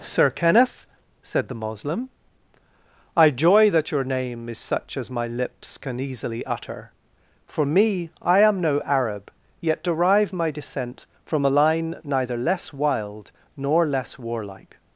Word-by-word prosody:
"Sir -, -, +3 dB
Kenneth," 225 Hz, +10 st, +3 dB, 0.3 s
said -, -, -2 dB
the -, -, -7 dB
Moslem, 120 Hz, -, -5 dB, 1.1 s
"I 160 Hz, -3 st, +8 dB
joy 175 Hz, -, +6 dB
that 160 Hz, -5 st, +1 dB
your 145 Hz, -3 st, +1 dB
name 125 Hz, -3 st, -4 dB
is 115 Hz, -, -6 dB
such -, -, -4 dB
as -, -, -5 dB
my 120 Hz, -1 st, -2 dB
lips 120 Hz, +1 st, -5 dB
can 125 Hz, -3 st, -6 dB
easily 125 Hz, -3 st, -4 dB
utter. -, -, -7 dB, 0.5 s
For 150 Hz, -2 st, -1 dB
me, 185 Hz, +1 st, +2 dB
I 180 Hz, +3 st, +4 dB
am 210 Hz, -2 st, +5 dB
no 150 Hz, -4 st, +1 dB
Arab, 115 Hz, -8 st, -1 dB, 0.3 s
yet 160 Hz, -1 st, -1 dB
derive 185 Hz, +4 st, +3 dB
my 170 Hz, -3 st, 0 dB
descent 135 Hz, -4 st, -7 dB, 0.2 s
from 150 Hz, -3 st, -1 dB
a 140 Hz, -, +4 dB
line 160 Hz, +3 st, +2 dB
neither 130 Hz, -4 st, -1 dB
less 165 Hz, +7 st, -2 dB
wild 110 Hz, -8 st, -2 dB, 0.2 s
nor 150 Hz, +4 st, +2 dB
less 135 Hz, -3 st, -3 dB
warlike. 115 Hz, -6 st, -8 dB
145 Hz, 150 wpm, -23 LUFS, 125-170 Hz, 1.1 s, I